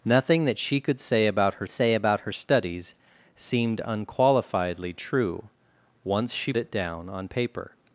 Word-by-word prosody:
Nothing 130 +7 +4
that - - +1
she 140 - +1
could 140 -1 -2
say 115 -6 +3
about 100 -1 +2
her 100 - -7
say 115 0 +2
about 105 -1 +2
her - - -7
studies 90 -4 -1 0.4
seemed 115 -2 0
unqualifiedly 105 -6 +1
true, - - -2 0.5
once 105 +5 -1
she 140 - -1
it 115 0 -2
down 85 -3 -5
on 95 0 -8
paper. 120 +2 -5
110 Hz, 150 wpm, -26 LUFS, 95-125 Hz, 0.5 s, Nothing